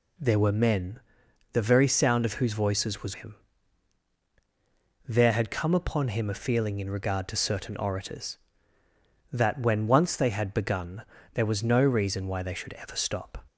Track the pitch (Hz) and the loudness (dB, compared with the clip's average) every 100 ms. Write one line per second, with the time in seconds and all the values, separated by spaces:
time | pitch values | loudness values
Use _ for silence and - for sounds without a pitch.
0 | _ _ 131 107 104 104 117 101 90 107 | _ _ 2 4 4 4 2 2 -2 -10
1 | _ _ _ _ _ 120 107 123 135 - | _ _ _ _ _ -2 4 6 6 4
2 | 135 120 117 - 120 107 104 104 110 - | 2 2 0 0 -2 2 0 0 -2 -6
3 | 104 - 101 107 _ _ _ _ _ _ | -8 -10 -16 -20 _ _ _ _ _ _
4 | _ _ _ _ _ _ _ _ _ _ | _ _ _ _ _ _ _ _ _ _
5 | - 113 120 113 117 - 160 175 - 151 | -2 4 4 4 -2 -2 0 0 0 -2
6 | 131 104 107 98 - 117 107 101 98 101 | -2 -2 -4 -4 -2 0 0 -4 -4 -4
7 | 104 98 92 107 - 98 - 104 104 95 | -2 -2 -4 -4 -2 -2 -4 -4 -4 -4
8 | - - - - _ _ _ _ _ _ | -6 -10 -10 -14 _ _ _ _ _ _
9 | _ _ _ 120 110 135 117 107 107 135 | _ _ _ 0 0 2 0 0 4 4
10 | 180 - 131 101 101 110 101 95 87 98 | 4 0 -2 -2 -2 -2 -2 -4 -4 -12
11 | - - - - 107 101 113 120 139 120 | -16 -20 -10 -4 -2 0 2 4 4 2
12 | 101 98 95 95 92 90 - - - - | 0 -2 -4 -4 -4 -8 -10 -14 -10 -6
13 | - 92 - - - | -6 -6 -8 -14 -14